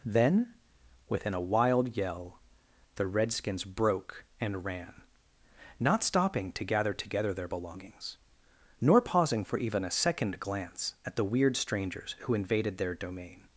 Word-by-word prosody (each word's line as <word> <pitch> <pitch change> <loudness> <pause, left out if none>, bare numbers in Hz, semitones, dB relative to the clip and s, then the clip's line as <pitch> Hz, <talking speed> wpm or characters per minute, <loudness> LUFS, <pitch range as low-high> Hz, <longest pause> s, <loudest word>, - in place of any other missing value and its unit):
Then, 140 - +4 0.5
within 105 -3 -2
a 90 - -2
wild 120 +6 +3
yell, 90 -4 -5 0.6
the 100 - 0
redskins 105 -2 -1
broke 95 -1 -1 0.2
and 100 -5 -3
ran, 90 -3 -8 0.8
not 225 +1 +3
stopping 180 - +2
to - - -5
gather 105 -2 +1
together 100 +1 -2
their 90 -1 -6
belongings, 90 +3 -9 0.6
nor 165 - +8
pausing 155 - +2
for - - -3
even 105 -5 -1
a 90 - -5
second 110 - +1
glance 95 -3 -4
at - - -8
the - - +2
weird 125 +5 +3
strangers 100 -8 -3
who 120 - -1
invaded 105 -1 0
their 90 -1 -2
domain. 90 0 -10
100 Hz, 140 wpm, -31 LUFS, 95-115 Hz, 0.8 s, nor